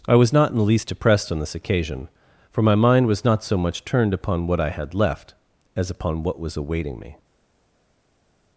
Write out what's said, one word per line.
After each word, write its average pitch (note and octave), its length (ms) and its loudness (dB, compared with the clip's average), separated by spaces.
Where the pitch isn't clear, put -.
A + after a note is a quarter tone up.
I A#2+ 80 4
was A#2+ 180 6
not D3 180 4
in - 60 -6
the A2+ 60 2
least G#2+ 260 2
depressed - 420 0
on D#2+ 100 -4
this D2+ 140 -8
occasion, D#2+ 540 -4
for - 120 -2
my G#2+ 120 4
mind A#2+ 320 4
was G#2+ 180 0
not A2 200 2
so G2+ 140 0
much F2 260 -2
turned A2+ 300 0
upon F2 320 -4
what F2 140 0
I D2+ 100 -2
had D2 240 -8
left F#2+ 400 -2
as F#2 140 -4
upon D#2+ 320 -4
what D#2+ 180 -4
was D#2+ 160 -8
awaiting D2 420 -6
me. G#1+ 200 -18